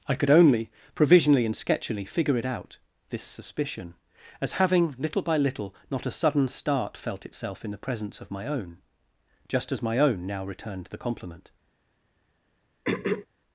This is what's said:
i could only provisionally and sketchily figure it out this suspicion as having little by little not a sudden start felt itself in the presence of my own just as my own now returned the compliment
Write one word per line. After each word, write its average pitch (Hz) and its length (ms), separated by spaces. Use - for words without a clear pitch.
i 135 80
could 135 140
only 143 400
provisionally 143 500
and 110 100
sketchily - 520
figure 143 300
it 117 80
out 113 320
this 113 140
suspicion 107 720
as 135 140
having 175 440
little 156 240
by 160 160
little 131 380
not 131 160
a 123 60
sudden 143 360
start 123 500
felt - 280
itself - 380
in 107 80
the 104 60
presence 107 440
of - 100
my 101 160
own 101 300
just - 240
as 123 120
my 113 160
own 110 260
now 98 200
returned 95 420
the - 100
compliment 87 540